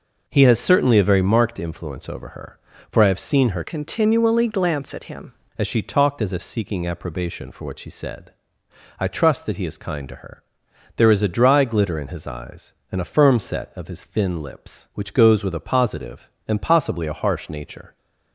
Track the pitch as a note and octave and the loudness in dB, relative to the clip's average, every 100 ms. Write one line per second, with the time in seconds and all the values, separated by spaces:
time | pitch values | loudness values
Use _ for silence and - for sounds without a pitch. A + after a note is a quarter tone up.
0 | _ _ _ C#3 C3 A#2 - F3+ C#3 A2 | _ _ _ 4 6 6 4 4 6 4
1 | F#2+ G2 F#2+ A#2 A#2 - E2+ D#2 D#2 C2+ | 6 4 4 2 2 -2 -8 -6 -10 -10
2 | - C#2 B1 - - _ _ - _ A#2 | -10 -10 -12 -14 -16 _ _ -20 _ 2
3 | G#2 F#2+ - C#3 B2 F2 D#2+ D#3 D3 - | 4 2 0 2 2 0 -6 -8 -8 0
4 | G#3+ A3+ A3+ A#3 A#3 G#3 F3+ D3+ C3 - | 2 2 2 0 0 0 0 -2 -6 -12
5 | - C#3 C#3 _ _ - G#2 B2 - D3 | -12 -14 -14 _ _ -6 -2 -2 -2 2
6 | C#3+ - G2+ F2+ - - G2+ F#2+ F2 F2 | 2 0 -4 -4 -6 -8 -4 -4 -4 -4
7 | F2+ F2 F2 - C2 - D2 C#2 D#2 - | -6 -4 -6 -6 -14 -10 -10 -10 -14 -10
8 | C#2+ - - _ _ _ _ _ - _ | -10 -10 -18 _ _ _ _ _ -20 _
9 | F#2+ - D#3+ C#3 - F#2 E2+ - - D2+ | -6 2 0 0 -6 -4 -6 -6 -8 -8
10 | C2+ C2 - - _ _ _ _ _ - | -8 -12 -16 -20 _ _ _ _ _ 2
11 | A2+ G#2 G2+ G2+ B2+ C#3+ C3 A2 F#2 D#2+ | 4 4 2 2 4 4 2 2 0 -2
12 | C#2+ E2+ D2 A#1+ A#1 - - _ _ F#2 | -6 -8 -8 -10 -12 -16 -20 _ _ -6
13 | F2 - C#3+ B2 - C#2 A1 - E2+ F2 | -2 4 6 4 0 -6 -6 -12 -10 -12
14 | - - F#2+ F2 C#2+ - - - _ - | -6 -2 0 -2 -6 -12 -16 -18 _ -10
15 | G2+ - A2+ G#2+ G2 D#2+ - C3 B2 D2+ | -2 4 6 6 0 -6 -2 0 0 -4
16 | A#1+ - _ _ - G#2 - E3 - E2+ | -10 -12 _ _ -4 -4 2 2 2 -4
17 | D#2 D#2 G#2 E2 - D2+ D2 - - _ | -4 -2 -2 -2 -6 -10 -10 -14 -18 _
18 | _ _ _ | _ _ _